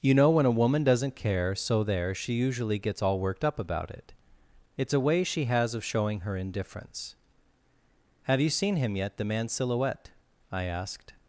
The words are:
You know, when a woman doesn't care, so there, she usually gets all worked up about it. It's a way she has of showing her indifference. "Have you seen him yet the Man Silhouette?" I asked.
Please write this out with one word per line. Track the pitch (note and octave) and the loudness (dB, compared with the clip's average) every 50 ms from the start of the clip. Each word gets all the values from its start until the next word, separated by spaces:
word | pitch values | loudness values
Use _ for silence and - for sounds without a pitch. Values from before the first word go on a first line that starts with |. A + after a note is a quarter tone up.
You | - C3+ C3+ | 4 6 6
know, | C3+ C#3 D#3 | 8 6 6
when | E3 D#3+ C#3 | 6 6 4
a | B2+ | 4
woman | A#2 A2+ A#2 A#2+ C#3 D3+ D3+ | 4 4 4 4 4 2 4
doesn't | C3+ B2+ A#2 C3+ C#3 - | 4 4 4 2 -4 -6
care, | - - G#2+ G2 F#2 F2+ F#2 G2 | -4 -2 0 0 2 0 0 -2
so | - - - A#2 G#2+ G#2+ | -4 -2 0 0 2 2
there, | G#2 G2+ F2+ F2 F#2 F#2+ | 2 0 0 0 -2 -4
she | - - - A#2+ | -4 -4 -2 0
usually | A#2 B2 C3 B2+ A#2+ A#2+ G#2+ G#2+ G2+ | 0 0 0 -2 -2 -2 -2 -2 -2
gets | - G#2+ G2 - G#2 | -2 -4 -4 0 0
all | F#2+ G2 F#2+ | 0 0 2
worked | F#2+ F#2+ F#2 - - | 0 -2 -2 0 -2
up | D3+ - - | -2 -2 -4
about | G2 - E2+ D#2+ - - | -6 -4 -4 -4 -4 -8
it. | - - - - - - _ _ - _ _ _ - - _ _ _ - | -12 -16 -16 -20 -20 -20 _ _ -20 _ _ _ -20 -20 _ _ _ -6
It's | C3+ - D3 | -4 0 0
a | C#3 | 0
way | B2+ D3 D#3+ F3+ F#3 | 2 2 0 0 0
she | - - E3 C#3+ | -2 -2 -2 -2
has | A#2 B2 A#2+ A#2+ A2+ A#2 | 0 2 0 0 0 -2
of | A2+ - | -6 -6
showing | - - A2+ G#2+ G#2+ G#2+ G2 | -2 -2 0 0 0 -2 -4
her | F2 G#2 G2 | -6 -6 -4
indifference. | F#2 F#2 F#2+ F2+ G2+ F#2+ - - G2 - - - - - - - _ _ _ _ _ _ _ _ _ _ _ _ _ _ _ _ _ _ _ _ _ | -4 -4 -4 -4 -6 -8 -6 -10 -14 -14 -12 -14 -14 -14 -14 -18 _ _ _ _ _ _ _ _ _ _ _ _ _ _ _ _ _ _ _ _ _
"Have | _ - C3+ C3 | _ 0 2 2
you | D3 D#3+ | 2 0
seen | - - F#3+ G3+ G3+ | 0 0 0 0 0
him | D#3+ B2+ A2 G2+ | 0 0 0 0
yet | F#2+ F#2+ G#2 _ | -2 -2 -4 _
the | - G#2+ | -4 -4
Man | G#2 A2 A2 A2+ A2+ | -2 -2 -2 -2 -4
Silhouette?" | - - C3 B2 A#2+ A#2+ C3 C3 - - _ - _ - _ _ _ _ _ _ | -4 -4 -2 -2 0 0 -2 -2 -4 -6 _ -20 _ -20 _ _ _ _ _ _
I | F#2+ F#2 F#2 | -6 -6 -4
asked. | F2+ F2 F2 F#2+ F#2+ - - _ - - _ _ | -4 -4 -4 -6 -8 -12 -14 _ -20 -20 _ _